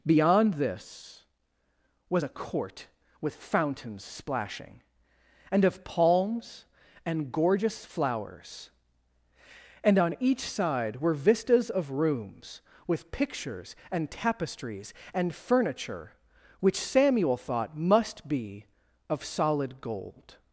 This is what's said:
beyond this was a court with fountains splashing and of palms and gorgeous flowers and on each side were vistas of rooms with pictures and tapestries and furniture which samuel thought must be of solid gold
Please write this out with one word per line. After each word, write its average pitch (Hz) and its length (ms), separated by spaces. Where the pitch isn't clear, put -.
beyond 165 500
this - 680
was 180 160
a 185 60
court - 600
with 151 140
fountains 135 720
splashing - 760
and 196 140
of - 200
palms 185 800
and 156 280
gorgeous 190 520
flowers 113 880
and 196 160
on 170 220
each 254 200
side 127 640
were 160 140
vistas 220 560
of 165 220
rooms 123 680
with - 240
pictures - 640
and 165 180
tapestries 127 840
and 180 180
furniture 139 800
which 190 180
samuel 240 600
thought 123 400
must 185 500
be 110 400
of 147 160
solid 143 560
gold 101 580